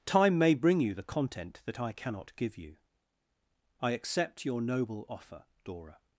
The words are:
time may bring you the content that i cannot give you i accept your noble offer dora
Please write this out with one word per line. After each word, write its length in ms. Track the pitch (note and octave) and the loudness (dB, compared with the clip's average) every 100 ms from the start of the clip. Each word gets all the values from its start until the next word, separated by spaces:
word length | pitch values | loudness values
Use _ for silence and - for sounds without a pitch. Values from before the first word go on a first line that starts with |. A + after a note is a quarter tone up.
time 320 | - G3 G3 E3+ | 4 4 6 6
may 160 | E3 | 6
bring 280 | C#3+ D#3+ F3+ | 6 4 4
you 120 | A2+ | 2
the 100 | F#2+ | -2
content 580 | - D#3 C3+ - E2+ - | -4 -2 -2 -4 -12 -10
that 140 | - A2+ | -10 -6
i 140 | A#2+ | -6
cannot 420 | G#2 C3 G#2 - | -6 -8 -8 -10
give 220 | - A#2 G2 | -6 -6 -6
you 180 | D#2 D#2 _ _ _ _ _ _ _ _ _ _ | -16 -18 _ _ _ _ _ _ _ _ _ _
i 120 | A#2+ | -2
accept 540 | A#2+ - - E3+ - | -2 -2 -2 -2 -4
your 160 | C#3+ A#2+ | -4 -2
noble 440 | A#2 B2+ A#2 G#2+ - | 0 0 -2 -6 -10
offer 360 | A2+ - D#2 _ _ | -12 -12 -20 _ _
dora 360 | - F2 D#2+ D#2 _ | -12 -12 -14 -20 _